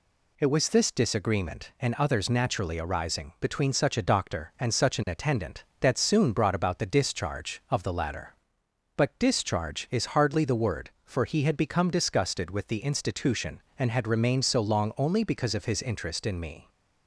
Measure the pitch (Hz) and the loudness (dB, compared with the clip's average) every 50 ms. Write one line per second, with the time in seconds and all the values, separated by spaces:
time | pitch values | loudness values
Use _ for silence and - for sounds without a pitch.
0 | _ _ _ _ _ _ _ _ 151 139 143 160 - - - 226 226 - _ - | _ _ _ _ _ _ _ _ 2 2 2 2 0 4 4 4 4 4 _ 0
1 | 120 - - 107 90 117 110 101 90 78 - - - - _ _ 127 120 117 - | 0 0 0 -2 0 0 0 0 0 -4 -8 -10 -14 -18 _ _ -2 -2 0 0
2 | 143 143 135 104 92 - 120 120 123 123 - - 98 82 82 80 80 87 95 85 | 0 0 2 0 2 0 2 2 2 0 -2 -4 -4 -4 -4 -4 -2 -2 -2 -2
3 | 82 82 - - 76 71 - _ - - - - 147 135 127 - 156 135 - 117 | -2 -4 -6 -6 -8 -12 -8 _ -4 -4 0 0 0 0 2 2 0 0 0 -2
4 | 95 - 113 98 - - - 85 76 - _ - 131 117 - - 147 131 - - | 2 2 2 2 2 -2 -8 -8 -8 -10 _ -4 -2 -2 2 2 2 2 2 0
5 | 104 92 87 - - 147 143 107 82 - - - - _ _ _ - 135 123 - | -4 -4 -4 -2 0 0 0 0 -2 -6 -10 -16 -20 _ _ _ 2 2 4 2
6 | - - 208 220 208 131 92 - 110 98 92 87 - 90 90 - 110 95 - 143 | 0 4 4 4 4 4 4 4 2 2 2 2 0 0 0 -2 -4 2 2 2
7 | 135 - - - 104 78 69 65 - - - - _ _ 139 104 - 98 87 87 | 2 2 -4 -4 -4 -6 -6 -6 -10 -10 -12 -12 _ _ -2 -2 0 -2 -2 -2
8 | 80 73 69 - - - _ _ _ _ _ _ _ _ _ _ _ _ _ - | -2 -2 -4 -8 -12 -14 _ _ _ _ _ _ _ _ _ _ _ _ _ 0
9 | 156 - _ _ 240 262 - - - - - 87 82 78 - - - _ - 117 | 0 0 _ _ 0 2 2 0 -2 -2 -2 -2 -2 -4 -8 -8 -8 _ -2 -2
10 | - - - 151 147 143 139 160 156 123 127 110 113 104 80 67 - - _ _ | -2 2 4 4 4 4 4 0 2 2 2 2 2 0 0 -2 -6 -12 _ _
11 | _ - - - 92 - - 156 135 156 156 - 160 - - 170 180 180 160 175 | _ -6 -2 -2 -2 0 0 0 2 0 0 0 -2 0 2 0 2 2 2 0
12 | - - - 123 - - - - 90 80 95 101 - - 120 104 - 143 147 - | -2 2 0 0 0 0 -2 -4 -6 -4 -4 -6 -4 -2 -4 -2 -2 -2 -2 -2
13 | - 120 - - - 143 113 - - 78 80 - _ _ _ - 127 120 113 127 | -2 -4 -4 0 0 0 0 0 -4 -8 -8 -12 _ _ _ -2 -2 0 0 0
14 | 107 110 113 113 117 123 127 135 127 - - 127 107 104 107 104 104 110 - - | 0 0 0 2 2 2 2 0 0 2 2 2 2 2 2 2 2 0 -2 -2
15 | 135 156 180 220 226 - 139 - - 110 107 104 - - 107 - - 123 107 - | -2 0 2 0 0 0 -2 -2 -2 -2 -2 -2 -2 -2 -4 -2 -2 -4 -6 -4
16 | - 82 80 - - 117 95 87 82 76 71 - - _ _ _ _ _ _ _ | -6 -6 -8 -4 -4 -4 -4 -4 -6 -8 -10 -14 -20 _ _ _ _ _ _ _
17 | _ | _